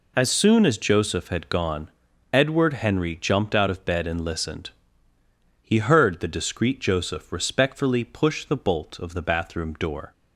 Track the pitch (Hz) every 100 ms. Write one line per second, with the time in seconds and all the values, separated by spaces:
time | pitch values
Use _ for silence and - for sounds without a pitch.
0 | _ 131 127 - 208 226 190 110 - 104
1 | 107 90 - 87 - 87 85 76 80 _
2 | _ _ _ 131 147 160 165 135 110 95
3 | 85 82 - 98 104 107 98 92 - 85
4 | 82 85 82 80 - 80 85 _ _ _
5 | _ _ _ _ _ _ _ 113 107 160
6 | 117 82 87 82 - - 117 135 - 92
7 | - 78 - 85 - - 135 - 135 123
8 | 117 - 156 - - 139 - 82 78 -
9 | 90 87 80 85 82 87 80 78 82 73
10 | - _ _